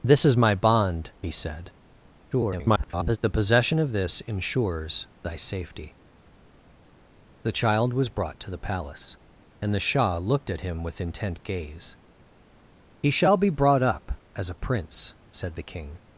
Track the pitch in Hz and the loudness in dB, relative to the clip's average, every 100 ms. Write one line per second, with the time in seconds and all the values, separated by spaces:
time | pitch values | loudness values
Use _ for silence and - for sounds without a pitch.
0 | 117 139 156 123 117 98 110 113 98 85 | 6 6 6 6 4 4 4 4 2 -2
1 | 80 - 87 - 80 78 85 - - - | -6 -8 -6 -4 -6 -8 -14 -20 -20 -20
2 | - - - 127 110 90 113 107 - 87 | -20 -20 -4 -2 0 0 2 2 2 -2
3 | 85 113 110 110 101 120 120 160 151 107 | 0 0 2 2 6 6 6 2 2 0
4 | 92 - - 101 - 131 104 82 78 - | -2 -4 -4 -4 0 0 0 -2 -6 -8
5 | - - 85 - - 98 87 - 78 - | -10 -10 -8 -4 -4 -4 -8 -12 -16 -18
6 | - - - - - - - - - - | -20 -20 -20 -20 -20 -20 -20 -20 -20 -20
7 | - - - - 117 - 113 107 123 123 | -20 -20 -20 -8 -4 0 2 2 2 0
8 | 127 - 82 - - 87 - 95 71 - | -2 -2 -4 -6 -12 -8 -4 -4 -6 -10
9 | - - - - - - 104 101 - 143 | -12 -14 -20 -20 -20 -6 -2 0 2 2
10 | 95 85 95 139 - 92 92 85 82 - | 2 0 0 -2 -2 -6 -4 -4 -6 -6
11 | 87 - 101 85 - 92 76 80 - - | -8 -4 -6 -6 -6 -8 -8 -12 -16 -18
12 | _ _ - - _ - - - _ - | _ _ -20 -20 _ -20 -20 -20 _ -2
13 | 143 - 180 196 202 143 139 139 123 98 | 0 2 4 4 2 4 4 4 2 0
14 | - - _ - 90 87 - 120 78 - | -6 -8 _ -8 -8 -6 -2 -2 -4 -10
15 | - - - - 90 80 - 87 71 78 | -10 -14 -12 -8 -6 -8 -10 -10 -12 -14
16 | - | -18